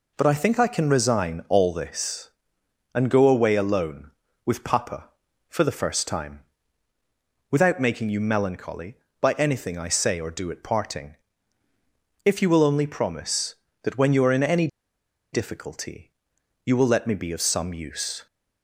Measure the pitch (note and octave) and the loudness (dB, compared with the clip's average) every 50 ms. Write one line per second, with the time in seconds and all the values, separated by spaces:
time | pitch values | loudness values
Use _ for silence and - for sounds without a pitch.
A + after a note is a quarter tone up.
0 | _ _ _ - D3 D3 D3 D3 - G#3 A#3 - A#3+ A#3 - - D#3 D3 C#3 C3 | _ _ _ 0 2 2 2 2 0 0 2 2 2 0 2 0 2 4 4 4
1 | A2 B2 A#2 G#2+ F#2 E2 E2 E2+ - _ F#2+ G2+ F#2 F2+ E2 E2+ D2 - - - | 4 2 2 2 0 -2 -4 -8 -2 _ 4 4 4 4 0 -4 -8 -8 -8 -8
2 | - - - - - _ _ _ _ _ _ _ _ _ _ _ _ _ _ B2 | -8 -8 -8 -12 -16 _ _ _ _ _ _ _ _ _ _ _ _ _ _ -2
3 | C3 A#2+ B2+ C3 C3+ C3+ C3 A#2+ A#2 G#2+ G#2+ G#2 G2+ G2+ G2+ F#2+ E2+ D#2 D2 C#2 | 0 4 6 6 8 8 6 6 4 4 4 2 2 2 0 0 -2 -4 -8 -14
4 | D2 C#2+ _ _ _ _ _ _ _ B2 A#2+ - - - - A#2 - - - - | -18 -20 _ _ _ _ _ _ _ -2 -2 -2 -2 0 0 0 0 -4 -14 -14
5 | - _ _ _ _ _ _ _ _ _ - - E3 C3+ - - F#2+ E2 - - | -14 _ _ _ _ _ _ _ _ _ -2 0 0 0 0 -2 -4 -2 -2 -4
6 | - - - E2+ D2+ D2 C#2+ C#2+ _ _ _ _ _ _ _ _ _ _ _ _ | -4 -4 -4 -6 -6 -8 -14 -18 _ _ _ _ _ _ _ _ _ _ _ _
7 | _ _ _ _ _ _ _ _ _ _ - C#3+ F#3 F3+ E3+ - C3 B2 A2+ - | _ _ _ _ _ _ _ _ _ _ 2 4 4 4 2 2 0 -2 0 -2
8 | A#2 G#2+ G#2 G#2 G#2+ G#2+ A2 G#2 G2+ F#2+ F2+ - - - D#2+ E2 E2 G2 - _ | -4 -2 -2 -2 0 0 0 0 0 -2 -6 -8 -12 -14 -12 -12 -14 -14 -16 _
9 | _ _ _ _ - C3+ - - D3 D3+ C3+ A#2 - G2 E2+ F2 E2+ E2+ - - | _ _ _ _ 0 0 2 2 0 0 0 -2 -4 -8 -8 -6 -6 -4 -4 0
10 | - A#2 F#2 E2+ D#2+ D#2+ E2 - F#2 E2+ D#2+ - - - A2+ A2 G#2 - - D#2 | 0 0 -2 -2 -6 -8 -8 -6 -8 -8 -8 -10 -6 -4 -2 -2 -2 -6 -10 -12
11 | C#2+ D2+ D#2 _ _ _ _ _ _ _ _ _ _ _ _ _ _ _ _ _ | -12 -14 -20 _ _ _ _ _ _ _ _ _ _ _ _ _ _ _ _ _
12 | _ _ _ _ _ G3+ G3 - G3+ F3+ E3 D#3+ D3+ D3 C#3+ D3 D3 C#3+ - - | _ _ _ _ _ 0 0 2 2 4 6 6 6 4 4 2 -2 -2 -2 -4
13 | A#2 F#2+ E2 D2 D2 - - - - - - _ _ _ _ _ - - - A#2+ | -4 -4 -4 -8 -6 -6 -4 -4 -4 -6 -10 _ _ _ _ _ -6 -6 0 2
14 | C3+ C#3 C#3 C3+ B2+ B2+ B2+ C3 C#3+ C#3+ E3+ E3+ E3+ D#3+ _ _ _ _ _ _ | 2 4 4 4 4 4 2 2 0 0 0 0 0 -2 _ _ _ _ _ _
15 | _ _ _ _ _ _ - A#2+ - - - - - C#2+ - - - - D2 - | _ _ _ _ _ _ -4 -4 -4 -4 -12 -12 -12 -14 -12 -12 -14 -14 -14 -16
16 | - _ _ _ _ _ _ _ _ _ _ _ _ B2 B2+ B2 C3+ A#2+ A#2 G#2 | -20 _ _ _ _ _ _ _ _ _ _ _ _ -2 2 2 4 4 2 0
17 | - A#2 G#2+ F2 F2+ E2+ E2 D#2+ - - - F2+ E2 F2+ F2 E2 D#2+ C#2+ - - | 0 -2 -4 -4 -4 -8 -6 -4 -4 -2 -2 -2 -4 -6 -8 -10 -12 -12 -10 -8
18 | - - - - - _ _ _ _ _ _ _ | -8 -8 -10 -12 -16 _ _ _ _ _ _ _